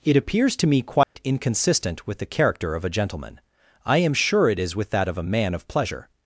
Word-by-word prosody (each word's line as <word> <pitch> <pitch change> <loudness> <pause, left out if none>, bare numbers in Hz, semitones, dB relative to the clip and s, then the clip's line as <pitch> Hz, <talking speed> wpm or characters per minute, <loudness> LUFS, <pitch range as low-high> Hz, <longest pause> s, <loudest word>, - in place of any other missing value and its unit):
It 150 -2 +4
appears 225 - +2
to 180 - +2
me 140 -3 +4
quite 140 +3 0
inconsistent 130 - 0
with - - -6
the - - -7
character 80 - 0
of 80 - -6
a 95 - -2
gentleman; 90 -5 -5 0.5
I 145 +7 +4
am 165 -5 +2
sure 205 +8 +4
it 105 - -1
is 90 -1 -4
with 105 -1 -4
that 95 -2 0
of 90 0 -5
a 90 0 -6
man 105 -3 0
of 85 - -8
pleasure. - - -4
110 Hz, 230 wpm, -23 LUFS, 90-150 Hz, 0.5 s, It